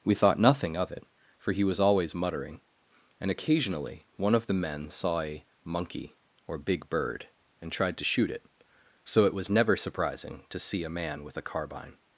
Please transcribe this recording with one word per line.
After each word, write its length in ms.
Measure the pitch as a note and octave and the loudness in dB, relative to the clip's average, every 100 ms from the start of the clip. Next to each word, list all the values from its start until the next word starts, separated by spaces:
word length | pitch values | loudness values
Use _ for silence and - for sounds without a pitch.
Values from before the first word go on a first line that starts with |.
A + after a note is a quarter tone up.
We 120 | G2+ | 2
thought 240 | G2+ G2+ D#2+ | 6 4 8
nothing 360 | A#2 C#3+ E2+ | 6 4 -2
of 160 | D#2+ F#2 | -2 -4
it, 120 | - - _ _ _ | -6 -14 _ _ _
for 140 | - | -4
he 120 | F#2+ | 0
was 160 | G2 F2+ | 2 4
always 340 | G2 G2+ E2 | 4 4 2
muttering; 480 | F2 F2+ D#2 C#2+ D#2+ _ _ _ _ _ _ | -2 -2 -4 -8 -12 _ _ _ _ _ _
and 120 | F#2+ | -4
occasionally 720 | F#2 - D#3 G2+ D#2+ C2+ - _ - | -2 2 2 2 -4 -6 -10 _ -2
one 180 | G2 | 2
of 120 | A2+ A2 | 2 2
the 60 | |
men 360 | G2 E2 D2 D2+ | -2 -2 -6 -6
saw 320 | - F2+ E2+ | -4 -2 -2
a 240 | D#2 D2+ _ _ | -4 -8 _ _
monkey 540 | E2 E2+ F2+ - - _ _ _ - | -6 -4 -4 -8 -12 _ _ _ -10
or 100 | D#2+ | -6
big 320 | C#2+ F2 - | -2 -2 -2
bird 380 | D#2+ C2 A1+ - _ _ _ | -2 -2 -6 -14 _ _ _
and 100 | E2 | -10
tried 260 | - F#2 E2+ | -2 -2 -2
to 80 | |
shoot 280 | - - F2+ | -2 2 0
it, 140 | - _ _ _ _ _ _ | -2 _ _ _ _ _ _
so 200 | - A2 | 2 4
it 80 | G2+ | 4
was 160 | F#2+ F#2 | 2 2
never 280 | G#2 A2 F#2+ | 4 4 2
surprising 680 | G2 - D#2+ C2 - - _ | 0 -2 -2 -2 -10 -12 _
to 100 | F#2 | -4
see 240 | - F#2+ | -2 -2
a 60 | D#2+ | -4
man 340 | E2+ E2 D2 | -4 -6 -6
with 140 | D2 D#2+ | -8 -10
a 40 | |
carbine. 580 | - - D2 D2 F2+ - _ | -6 -6 -6 -10 -14 -18 _